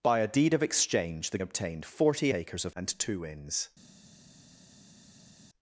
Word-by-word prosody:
By 120 -2 +4
a 110 - +2
deed 145 +8 +4
of 155 - +1
exchange 85 - +2
the - - -3
obtained 85 -4 -5
forty 150 -2 +2
acres 85 +1 -4
of 90 - -8
and 90 +1 -8
two 95 -7 -2
inns. 75 -2 -4
95 Hz, 140 wpm, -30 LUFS, 85-140 Hz, -, By